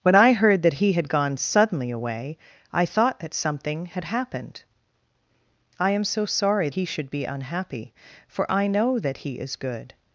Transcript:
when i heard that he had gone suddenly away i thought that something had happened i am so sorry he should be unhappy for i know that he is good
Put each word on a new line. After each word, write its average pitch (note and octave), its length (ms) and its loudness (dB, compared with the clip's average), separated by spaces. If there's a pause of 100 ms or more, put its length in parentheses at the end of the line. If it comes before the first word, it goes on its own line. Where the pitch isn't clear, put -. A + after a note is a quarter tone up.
when F#3 120 6
i A#3 180 8
heard G3+ 300 4
that E3 120 4
he G3 180 2
had E3 160 0
gone C#3+ 280 0
suddenly F3 540 0
away A#2+ 460 -6 (360)
i F3 120 2
thought A#3 340 0
that - 160 -10
something D3+ 500 -4
had F3 200 -8
happened E3 580 -8 (1160)
i F#3+ 120 2
am G3+ 140 0
so G#3+ 200 -2
sorry G3 440 0
he F#3 160 -4
should C#3 220 -8
be C#3+ 160 -4
unhappy C3+ 680 -8 (360)
for - 220 -4
i G3 160 2
know A3 320 0
that D3 200 -4
he C#3 160 -6
is - 220 -8
good B2 380 -8 (220)